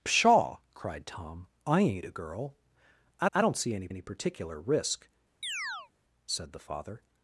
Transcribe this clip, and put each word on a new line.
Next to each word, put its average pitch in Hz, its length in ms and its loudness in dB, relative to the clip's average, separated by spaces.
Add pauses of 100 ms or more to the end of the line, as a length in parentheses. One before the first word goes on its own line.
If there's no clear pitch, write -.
"Pshaw!" 180 540 6 (160)
cried 76 320 -8
Tom, 85 400 -12 (220)
"I 156 140 4
ain't 101 240 0
a - 60 -10
girl." 92 440 -8 (640)
'I 185 140 2
I 196 100 4
don't 202 160 4
see 117 160 -2
any 95 140 -6
any 95 140 -10
particular 85 600 -6
risk," 123 480 -2 (1160)
said - 260 -8
the 76 140 -16
father. 80 380 -8 (200)